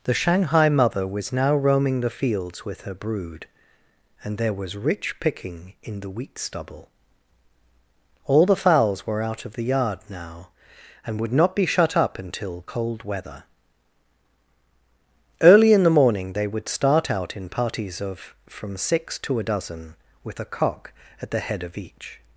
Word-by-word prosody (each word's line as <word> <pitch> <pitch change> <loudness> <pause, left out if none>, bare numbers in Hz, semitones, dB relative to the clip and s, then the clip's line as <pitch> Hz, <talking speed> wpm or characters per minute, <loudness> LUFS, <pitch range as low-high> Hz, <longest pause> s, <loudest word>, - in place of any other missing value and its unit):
The 125 - 0
Shanghai 170 -3 +4
mother 120 -10 +2
was 100 +5 -6
now 135 +3 +2
roaming 135 -2 +2
the 120 - -1
fields 105 -8 -4
with - - -9
her 95 - -9
brood, 95 -5 -7 0.8
and 105 +1 -7
there 115 -2 0
was 95 -1 -8
rich 145 - -3
picking 95 - -5
in 105 -3 -9
the 100 0 -9
wheat 120 +8 -10
stubble. - - -9 1.4
All 150 +6 +6
the 200 - +5
fowls 145 - +3
were 110 0 -3
out 110 0 -6
of - - -11
the 115 - -6
yard 125 -5 -1
now, 85 -2 -13 0.6
and 110 -1 -5
would 115 0 -3
not 170 +8 +3
be 195 -3 +1
shut 170 -2 +2
up - - +1
until 90 -1 -9
cold 115 0 -5
weather. 100 -3 -9 2.0
Early 210 +6 +10
in 200 -3 +7
the 165 -3 +5
morning 100 -9 +3
they 105 +1 -1
would 110 +1 -6
start 150 +4 +2
out 95 -1 -4
in 95 -3 -9
parties 110 -3 -4
of 95 -3 -9
from 100 -2 -10
six 165 - -2
to 130 -6 -2
a - - -5
dozen, 85 -6 -6 0.3
with - - -11
a - - -6
Cock - - -4 0.3
at - - -11
the - - -1
head - - -5
of 90 0 -12
each. - - -12
110 Hz, 165 wpm, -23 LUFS, 95-140 Hz, 2.0 s, Early